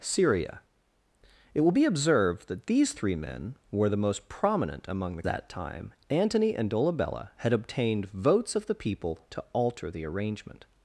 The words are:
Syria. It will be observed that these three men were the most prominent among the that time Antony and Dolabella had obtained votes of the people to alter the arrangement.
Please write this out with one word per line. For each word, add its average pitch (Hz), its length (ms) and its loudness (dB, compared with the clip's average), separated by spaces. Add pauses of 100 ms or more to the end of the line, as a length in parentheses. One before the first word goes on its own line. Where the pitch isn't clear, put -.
Syria. 120 600 2 (920)
It 151 80 2
will 170 100 6
be 269 140 4
observed 143 640 2
that - 200 -8
these 269 260 2
three 95 220 0
men 76 400 -8 (160)
were 104 180 4
the 104 80 2
most 101 320 -2
prominent 120 580 -2
among 92 280 -4
the 85 80 -10
that - 280 -4
time 82 440 -10 (160)
Antony 214 460 2
and 110 140 0
Dolabella 110 680 -2
had 117 160 0
obtained 110 540 0
votes 147 480 0
of 214 100 -2
the 208 100 -4
people 90 540 -6
to - 140 -10 (100)
alter 120 380 -2
the 80 140 -8
arrangement. 101 600 -6 (200)